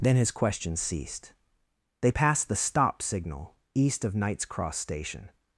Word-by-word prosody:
Then 130 +1 +6
his 120 -3 +4
questions 95 -7 -1
ceased. - - -5 0.7
They 125 0 +5
passed 150 +3 +4
the 105 - -1
"stop" - - +2
signal, 85 -4 -5 0.2
east 135 -2 +2
of 105 -2 -2
Knight's 100 -1 -1
Cross - - -5
Station. 75 +1 -6
105 Hz, 150 wpm, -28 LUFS, 90-130 Hz, 0.7 s, Then